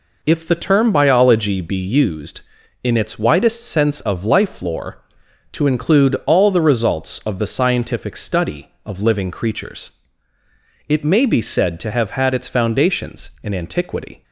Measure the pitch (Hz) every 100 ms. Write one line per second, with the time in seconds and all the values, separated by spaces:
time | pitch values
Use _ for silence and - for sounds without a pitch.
0 | _ _ - 165 - 170 - 196 233 156
1 | 143 127 127 113 104 95 85 95 92 131
2 | 117 78 76 - _ _ _ _ 127 117
3 | 104 - 110 165 226 - - 160 147 -
4 | 110 90 101 156 214 - 90 80 92 -
5 | _ _ _ _ _ - 147 127 - 151
6 | 139 131 - 170 208 185 156 120 113 82
7 | - - 110 98 107 - 127 123 117 117
8 | 104 - - 175 151 73 - _ - 95
9 | 110 104 92 - 113 - - - - _
10 | _ _ _ _ _ _ _ _ _ 147
11 | 151 202 262 139 - - 92 82 110 120
12 | 107 - 131 127 - 127 117 113 170 -
13 | 80 - - - 104 95 85 - 180 -
14 | - - _